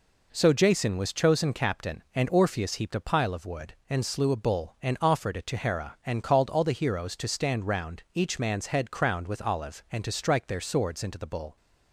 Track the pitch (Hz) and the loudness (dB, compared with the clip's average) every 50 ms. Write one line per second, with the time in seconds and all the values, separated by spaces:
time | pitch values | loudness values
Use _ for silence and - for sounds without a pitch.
0 | _ _ _ _ _ _ - - - 165 147 - 185 208 196 - - 113 95 92 | _ _ _ _ _ _ -2 4 6 6 6 8 6 4 4 4 2 0 0 0
1 | 98 - - - - 160 160 - 165 147 123 - 131 101 92 _ - 90 78 - | -2 -2 -2 2 4 4 4 4 2 -2 0 0 0 -2 -2 _ -4 -6 -6 -6
2 | _ _ _ 131 127 - 180 175 190 165 - 123 98 90 - - 113 - - 107 | _ _ _ 0 0 4 6 4 4 4 2 -2 -4 -4 -2 -4 -4 -4 -4 -6
3 | - - - 156 135 98 90 82 - 90 87 78 76 - - _ _ _ 139 135 | -2 0 2 2 2 2 -2 -6 -6 -8 -10 -10 -10 -14 -16 _ _ _ -2 -2
4 | 120 - - 139 139 139 135 113 - 120 101 87 80 - _ _ - 131 127 - | -2 -2 -2 0 0 0 0 0 2 0 0 0 -2 -6 _ _ -4 -4 -2 2
5 | - 160 160 - - 104 87 95 - - - 110 - 117 92 82 76 76 - _ | 2 2 2 2 0 -4 -4 -4 -6 -6 -6 -2 -2 -2 -2 -2 -4 -10 -14 _
6 | _ 131 120 113 - - 139 135 135 - - 156 165 156 127 - 156 139 101 87 | _ -4 -4 -2 2 4 4 4 4 4 0 0 2 2 0 0 0 -2 0 -2
7 | 85 90 - - - 107 - - - 139 131 110 95 98 104 92 82 80 87 - | -4 -6 -8 -6 -6 -6 -4 -2 -2 0 0 -2 0 0 -2 -2 -2 -6 -10 -12
8 | - _ _ 170 185 175 - - 127 110 104 101 - - - 143 123 - - - | -16 _ _ -2 -2 -2 0 -2 0 0 0 -2 -2 0 -2 -2 -2 -2 -2 0
9 | 151 127 95 87 87 90 104 - - 113 95 82 76 73 - - - _ - 113 | 0 0 0 0 -2 -6 -6 -4 -2 -2 -2 -2 -4 -8 -12 -16 -12 _ -6 -6
10 | 104 117 101 - - - 143 127 - - 104 90 - - - 143 107 85 82 - | -4 -4 -6 -2 2 2 2 2 2 -2 -6 -6 -4 0 0 0 0 0 -2 -4
11 | - 98 - 90 87 78 - 82 78 76 - _ _ _ _ _ _ _ | -6 -6 -6 -8 -8 -6 -6 -8 -8 -8 -14 _ _ _ _ _ _ _